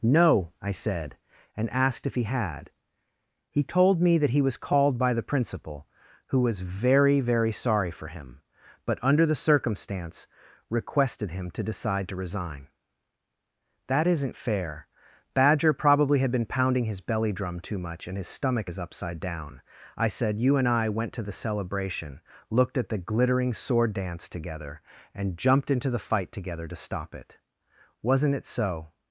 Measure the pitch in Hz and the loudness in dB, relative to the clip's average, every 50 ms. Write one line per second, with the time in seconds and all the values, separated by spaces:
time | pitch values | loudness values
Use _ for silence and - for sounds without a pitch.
0 | - 113 139 165 175 170 131 104 90 82 _ _ - 101 98 - - 110 95 85 | 4 4 4 6 6 6 4 4 2 -2 _ _ -6 -4 -2 0 -2 -2 -2 -2
1 | 78 73 - _ _ _ _ - - _ _ 107 110 - - 127 131 135 123 - | -6 -8 -10 _ _ _ _ -20 -20 _ _ -4 -4 -2 0 0 0 0 0 -2
2 | - 135 - 127 117 101 131 127 107 87 73 69 - - _ _ _ _ _ _ | -6 -4 -2 -2 -2 0 -2 -2 -2 -2 -4 -8 -12 -16 _ _ _ _ _ _
3 | _ _ _ _ _ _ _ _ _ _ _ 147 143 - - 180 180 190 196 165 | _ _ _ _ _ _ _ _ _ _ _ -2 -2 0 2 4 4 4 4 4
4 | 175 175 170 160 147 127 123 147 135 135 - - - - 143 143 139 143 131 117 | 4 4 4 4 4 4 4 4 2 2 0 -2 -2 0 2 4 4 4 2 2
5 | 127 127 120 113 107 - - 135 117 - - 80 _ 82 73 71 - _ _ _ | 2 2 2 0 -2 0 0 0 0 -2 -4 -6 _ -10 -10 -10 -12 _ _ _
6 | _ - - _ _ _ - 127 123 120 107 92 92 90 92 95 110 123 131 139 | _ -20 -20 _ _ _ 0 2 2 2 0 -2 -4 -6 -4 0 2 4 6 6
7 | 143 139 143 143 127 120 120 117 113 113 107 - - 123 110 104 95 87 82 - | 6 6 4 4 2 2 2 2 2 2 0 0 0 2 2 2 2 -2 -4 -8
8 | 82 76 80 82 71 64 62 69 _ _ _ _ _ - - _ _ - 110 - | -12 -10 -10 -10 -12 -12 -16 -18 _ _ _ _ _ -20 -20 _ _ -2 -2 0
9 | - 131 143 151 165 151 156 - - 156 151 139 - 120 104 - - - 101 92 | 2 2 4 4 4 2 2 0 4 4 4 4 4 0 -2 -2 -4 -4 -4 -6
10 | 85 82 - - - _ _ - - - - _ _ _ 117 120 - - - 147 | -4 -6 -8 -8 -10 _ _ -20 -20 -20 -20 _ _ _ -4 -4 -4 0 0 0
11 | 135 123 - - 110 85 80 92 90 90 - - 101 104 107 - - 113 98 98 | 2 2 0 -4 -4 -6 -4 -6 -6 -6 -4 -4 -4 -2 -2 -2 -2 0 -2 -2
12 | 95 - 98 90 95 85 92 98 90 82 73 69 69 - _ _ _ _ _ _ | -4 -4 -6 -6 -4 -4 -4 -4 -4 -6 -8 -10 -14 -18 _ _ _ _ _ _
13 | _ _ _ _ _ _ _ _ _ _ _ _ _ _ _ _ _ - 127 147 | _ _ _ _ _ _ _ _ _ _ _ _ _ _ _ _ _ -2 0 2
14 | 165 180 175 147 143 123 - - - 123 107 98 87 78 73 73 - _ _ _ | 2 2 2 2 0 -4 -6 -6 -2 -2 0 0 -2 -4 -6 -10 -14 _ _ _
15 | _ - _ _ _ _ _ 131 131 143 156 147 165 160 143 - - 147 143 143 | _ -20 _ _ _ _ _ 4 4 4 4 4 4 2 2 4 4 4 4 4
16 | 147 135 147 131 135 131 120 120 113 - - 131 127 131 127 127 120 110 104 92 | 4 2 2 2 2 2 0 0 -2 -2 0 0 2 2 2 0 0 -2 -4 -4
17 | - - 113 110 113 110 98 92 98 87 87 87 - - 107 92 90 82 82 - | -4 -2 0 0 0 0 0 -2 -4 -4 -4 -6 -6 -4 -4 -4 -4 -6 -8 -8
18 | - 92 95 98 90 - - - - 135 123 113 101 - 85 98 87 - - - | -8 -6 -6 -4 -4 -4 -4 -2 -2 0 0 0 -2 -4 -6 -6 -6 -6 -6 -6
19 | 98 85 87 80 92 90 85 80 76 73 - 69 _ _ - - - - _ - | -4 -4 -6 -4 -4 -6 -6 -6 -8 -10 -12 -18 _ _ -20 -20 -20 -18 _ -2
20 | 113 110 - - 120 107 104 107 117 135 143 139 127 123 120 117 113 110 101 113 | 0 0 0 0 0 0 0 2 2 2 4 4 2 2 2 2 0 0 0 -2
21 | 117 101 - - 104 101 - - - 113 107 104 95 92 101 98 95 95 - - | -4 -4 -4 -6 -6 -4 -4 -2 -2 -2 -2 -2 -2 -2 -2 -2 -2 -2 -4 -6
22 | - 73 67 71 _ _ - - _ _ 110 117 131 - _ 135 113 _ 113 98 | -8 -8 -12 -14 _ _ -20 -20 _ _ 2 2 2 2 _ -4 -2 _ -4 -4
23 | 87 - 107 113 123 120 127 127 127 127 120 - - - 123 117 120 113 98 101 | -4 -2 2 2 2 4 2 0 0 0 -2 -2 -2 0 2 2 2 2 0 -4
24 | 95 90 85 85 - - - 90 78 85 80 78 76 71 76 - _ - - - | -4 -6 -4 -6 -6 -6 -6 -6 -6 -6 -8 -8 -8 -10 -10 -12 _ -20 -20 -20
25 | - _ _ 98 101 98 87 - - 127 131 139 - - 139 127 - 135 123 113 | -20 _ _ -4 -4 -4 -4 0 2 4 4 4 2 0 -2 0 0 -2 -2 -2
26 | - - 113 101 95 - - 101 87 90 85 82 82 78 85 - - - 101 82 | -2 -2 -2 -2 -2 -4 -8 -8 -8 -6 -6 -6 -6 -8 -6 -6 -6 -4 -6 -6
27 | 76 - - 69 - _ - _ _ _ _ _ _ _ _ _ _ _ _ _ | -8 -8 -12 -16 -16 _ -20 _ _ _ _ _ _ _ _ _ _ _ _ _
28 | - 117 135 131 147 143 143 131 - - - - 110 95 87 82 78 78 _ _ | -2 0 0 2 2 0 0 -2 -2 -4 -2 0 0 -2 -2 -4 -8 -14 _ _
29 | _ _ | _ _